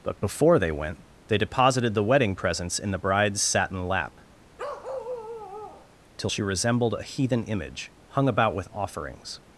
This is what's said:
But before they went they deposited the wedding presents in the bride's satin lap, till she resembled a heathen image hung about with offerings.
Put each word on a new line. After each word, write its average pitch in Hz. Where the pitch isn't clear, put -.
But 92
before 156
they 85
went 76
they 107
deposited 120
the 104
wedding 110
presents 87
in 101
the 92
bride's 101
satin 92
lap, 90
till 104
she -
resembled 113
a 104
heathen 123
image 78
hung 139
about 107
with 92
offerings. -